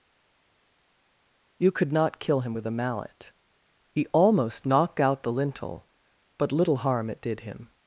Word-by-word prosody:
You 185 +1 +5
could 150 -5 -1
not 160 0 +1
kill 145 -4 +1
him 120 -2 -6
with 115 -1 -7
a 110 - -3
mallet. 120 -2 -6 0.6
He 150 - -1
almost 165 - +4
knocked 160 +5 +3
out 135 -1 +2
the 115 - -1
lintel, 135 +2 -5 0.5
but - - 0
little 155 -2 +3
harm 125 -5 -1
it - - -9
did 115 -1 -5
him." 115 +2 -14
135 Hz, 155 wpm, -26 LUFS, 115-155 Hz, 0.6 s, You